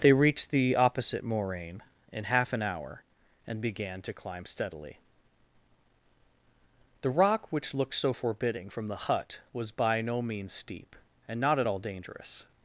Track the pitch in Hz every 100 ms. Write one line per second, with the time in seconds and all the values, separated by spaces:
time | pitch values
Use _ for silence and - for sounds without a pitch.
0 | 143 135 147 143 - 143 127 123 127 -
1 | - - 113 110 98 90 85 90 - _
2 | _ 110 98 123 123 117 104 85 67 -
3 | _ _ _ _ - 110 113 101 98 92
4 | 92 101 98 90 92 - 104 76 76 -
5 | _ _ _ _ _ _ _ _ _ _
6 | _ _ _ _ _ _ _ _ _ _
7 | 135 143 196 214 - 156 - 135 131 -
8 | 139 123 120 107 120 107 98 - 107 101
9 | - 113 - - _ 120 113 - 113 113
10 | 113 120 120 104 95 - - 87 - -
11 | _ _ - 117 139 147 117 98 107 92
12 | - - - - - _